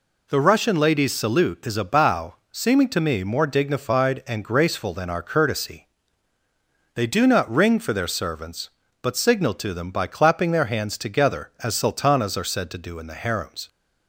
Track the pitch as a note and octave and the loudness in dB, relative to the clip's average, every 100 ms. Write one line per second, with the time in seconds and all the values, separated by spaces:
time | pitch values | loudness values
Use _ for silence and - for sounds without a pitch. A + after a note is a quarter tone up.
0 | _ _ _ C#3+ D#3 G#3+ - F3 D3+ D3+ | _ _ _ 2 4 4 2 2 2 2
1 | C3+ - A2 C#3 D#3+ E2+ B2 A2 F#2+ C#3+ | 0 0 0 2 0 -2 -6 -4 0 2
2 | D3 E2+ E2 _ _ - A3+ C4+ C4+ F3 | 2 0 -6 _ _ -4 2 4 4 0
3 | D#3+ A2 F#2+ B2 D#3 C#3 C#3+ C#3 - C3 | 0 0 -2 0 0 0 0 -4 0 2
4 | C3 C3+ - A2+ G2 B2 E3 - G#2 E2+ | 2 -2 -6 -8 0 2 2 0 -6 -6
5 | F2+ F2 - D3+ D3 F2+ - E2 _ _ | -4 -6 -2 0 2 0 -6 -12 _ _
6 | _ _ _ _ _ _ _ _ _ - | _ _ _ _ _ _ _ _ _ -4
7 | A#2 G3 C4 A3+ - A#2+ G#3+ A3+ - G2+ | 0 4 6 4 2 2 4 2 0 -2
8 | F2 - F2+ D#2 E2 E2+ - _ _ _ | -2 -4 -4 -6 -10 -12 -14 _ _ _
9 | B2 - - A#3 D3 G2 G#2+ F2 F2 G2 | -4 0 2 2 0 -2 -6 -6 -6 -4
10 | F#2 - D#3 - F3 E3 A#2+ A2+ G#2+ - | -6 2 2 4 0 0 0 -2 -4 -6
11 | A2 G#2 C#3 E2 - _ A2+ - A#2 - | -4 2 2 0 -12 _ -4 0 -2 0
12 | C#3+ C#3+ G2+ G2 F2+ G#2 F2 F2+ F2 E2 | 2 2 0 -4 -4 -6 -6 -8 -10 -10
13 | D#2+ D#2 A#2 A2 D2 - - _ _ _ | -12 -8 -4 -4 -6 -14 -16 _ _ _